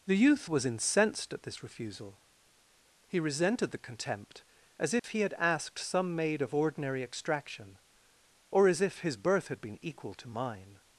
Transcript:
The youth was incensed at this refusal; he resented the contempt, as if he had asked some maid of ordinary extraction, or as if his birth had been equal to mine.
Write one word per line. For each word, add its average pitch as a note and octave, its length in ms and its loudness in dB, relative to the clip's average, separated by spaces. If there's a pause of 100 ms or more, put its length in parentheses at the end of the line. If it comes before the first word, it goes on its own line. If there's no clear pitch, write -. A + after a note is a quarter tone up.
The F#3+ 100 4
youth C4 320 6
was D3 180 2
incensed - 680 2
at - 100 -10
this - 180 -12
refusal; G#2 560 -12 (920)
he F#3 100 0
resented D#3+ 520 2
the - 140 -10
contempt, A2 600 -8 (340)
as D#3 140 0
if A#3+ 160 0
he G#3+ 120 -2
had G3+ 180 0
asked E3+ 400 0
some F3+ 360 -2
maid D#3 280 -2
of A#2 100 -4
ordinary D3 500 0
extraction, A#2+ 760 -6 (720)
or G3 160 8
as F3 120 6
if F#3 200 0
his D#3 180 -2
birth F3 300 2
had - 160 -8
been G#2+ 200 -10
equal C3+ 340 -10
to - 120 -16
mine. G2+ 540 -6 (180)